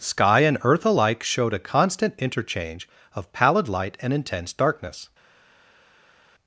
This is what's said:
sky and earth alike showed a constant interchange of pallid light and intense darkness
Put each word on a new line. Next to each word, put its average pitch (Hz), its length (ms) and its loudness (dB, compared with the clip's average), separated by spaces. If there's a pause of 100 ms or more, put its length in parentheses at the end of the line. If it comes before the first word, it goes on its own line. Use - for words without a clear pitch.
sky 107 380 4
and 147 240 4
earth 143 200 2
alike 117 380 2
showed 117 320 -2
a 98 60 -4
constant 180 580 0
interchange 90 720 -6 (240)
of - 200 -10
pallid 156 340 4
light 95 320 -4
and 127 140 -4
intense 101 400 -6
darkness - 560 -4 (1400)